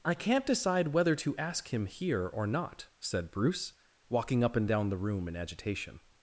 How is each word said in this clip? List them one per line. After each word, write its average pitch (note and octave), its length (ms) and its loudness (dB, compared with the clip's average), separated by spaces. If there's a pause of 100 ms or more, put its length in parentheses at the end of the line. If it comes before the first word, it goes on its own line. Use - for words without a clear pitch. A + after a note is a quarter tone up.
'I E3+ 120 2
can't C4 300 2
decide F3+ 440 2
whether E3 260 4
to - 220 -2
ask - 360 -4
him G#2+ 120 0
here G#2 420 -2
or G#2+ 200 -2
not,' C3+ 400 -4 (120)
said F2 300 -4
Bruce, - 440 0 (360)
walking A#2+ 340 2
up A#2 120 2
and A2 120 4
down G#2+ 220 2
the G2 80 0
room G2 300 -2
in E2+ 80 -6
agitation. F2 640 -6 (240)